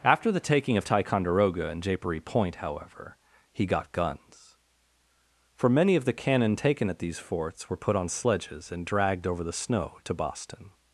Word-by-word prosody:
After 230 - +6
the 180 - +1
taking 140 -8 +2
of 100 - 0
Ticonderoga 95 -2 +2
and 85 0 -7
Japery 90 -4 -3
Point 100 -9 0
however - - -10 0.3
he - - -1
got - - -1
guns. - - -5 1.0
For 125 - +2
many 170 +8 +6
of 130 - -3
the 125 - +2
cannon 120 -6 +2
taken 140 -7 +1
at 85 - -6
these 85 -1 -6
forts - - -6
were - - -3
put 105 -1 0
on 90 -2 -2
sledges 85 +1 -2
and 85 0 -7
dragged 95 -1 +1
over 85 -1 -3
the 85 - -5
snow 85 - -2
to - - -3
Boston. - - -8
100 Hz, 175 wpm, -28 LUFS, 85-125 Hz, 1.0 s, After